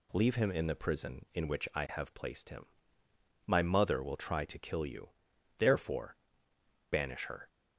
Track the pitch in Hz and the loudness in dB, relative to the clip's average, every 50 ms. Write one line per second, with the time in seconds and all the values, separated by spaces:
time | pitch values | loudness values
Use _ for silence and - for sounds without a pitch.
0 | _ _ - 95 110 123 120 117 113 101 90 80 82 80 76 - - 87 78 73 | _ _ 2 4 4 4 4 2 0 2 2 0 0 0 -2 -2 0 -2 0 0
1 | - 69 64 - - _ _ 87 80 73 73 71 - - - 73 73 - - - | -2 -6 -8 -10 -14 _ _ -4 -2 0 -2 -2 -4 -4 -4 -4 -4 -4 -4 -6
2 | 71 - _ - - 65 - - - - - - - _ _ _ _ _ _ _ | -6 -6 _ -8 -8 -8 -6 -6 -8 -8 -10 -12 -14 _ _ _ _ _ _ _
3 | _ _ _ _ _ _ _ _ _ - 98 87 87 85 92 98 104 - 78 65 | _ _ _ _ _ _ _ _ _ 4 4 4 6 6 6 6 6 6 4 0
4 | 67 69 71 - - - 85 76 73 - - 76 - - - 82 78 69 58 52 | 0 -4 -6 -6 -4 -2 -2 -2 -2 -4 -8 -12 -8 -4 -2 -2 -2 -2 -4 -10
5 | - - _ _ _ _ _ _ _ _ _ - 107 123 139 131 - - 69 60 | -14 -16 _ _ _ _ _ _ _ _ _ 2 4 4 4 4 0 -4 -4 -4
6 | 55 - - _ _ _ _ _ _ _ _ _ _ _ _ _ _ _ - 78 | -4 -8 -16 _ _ _ _ _ _ _ _ _ _ _ _ _ _ _ 0 0
7 | 71 65 62 - - - - - - _ _ _ _ _ _ | 0 -2 -4 -8 -8 -8 -8 -10 -12 _ _ _ _ _ _